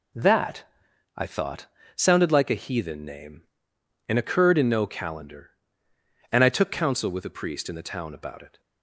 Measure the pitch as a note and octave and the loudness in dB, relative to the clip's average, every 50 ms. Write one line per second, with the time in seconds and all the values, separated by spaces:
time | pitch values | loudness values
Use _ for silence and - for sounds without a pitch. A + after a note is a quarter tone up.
0 | _ _ _ A#2+ A2+ F#3 A3 G3+ - - - - - _ _ _ _ _ _ _ | _ _ _ 2 4 4 4 4 2 -4 -8 -14 -20 _ _ _ _ _ _ _
1 | _ _ _ - E2+ E2+ - - D2+ C#2 C#2 - - _ _ _ - - _ - | _ _ _ -8 -8 -6 -4 -6 -4 -4 -6 -10 -14 _ _ _ -20 -16 _ 0
2 | - - F3+ F3+ F3+ D#3+ D#3 C#3+ C3+ - A#2+ G2+ - - B2+ A#2+ F2+ E2 D#2 D2+ | 4 4 6 6 6 6 4 4 4 2 -2 -4 -4 -2 -2 -2 -2 -2 -8 -8
3 | D2+ D2 C#2+ D2 D2+ D2+ D2+ D#2 _ _ _ _ _ _ _ _ _ _ _ _ | -10 -12 -12 -12 -14 -16 -18 -20 _ _ _ _ _ _ _ _ _ _ _ _
4 | _ - A2 A#2+ A#2 - - F3+ F3+ F3+ F3+ D#3+ C3 A#2+ A#2 A2 G#2+ G2+ - - | _ -2 -2 -2 -2 0 2 4 4 4 6 4 4 2 2 2 0 -2 -4 -8
5 | F#2+ E2 D#2+ D#2 D2+ C#2+ D2 C#2+ D2 _ _ _ _ _ _ _ _ _ _ _ | -8 -8 -8 -8 -12 -14 -16 -18 -20 _ _ _ _ _ _ _ _ _ _ _
6 | _ _ _ _ _ _ - A#2+ B2+ B2+ - - G3 - - - F3 C#3+ C3 - | _ _ _ _ _ _ 4 4 4 4 4 2 0 0 0 -2 0 0 0 0
7 | - G2 F2+ F#2 - F#2 _ - - F2 D2+ - - - E2+ D#2+ D#2+ - - F#2 | -2 -2 -4 -4 -6 -8 _ -8 -8 -6 -6 -6 -8 -8 -10 -10 -10 -10 -8 -8
8 | E2+ D#2+ D2 - - C#2+ - - - - _ _ _ _ _ _ | -10 -10 -12 -10 -12 -12 -12 -12 -18 -20 _ _ _ _ _ _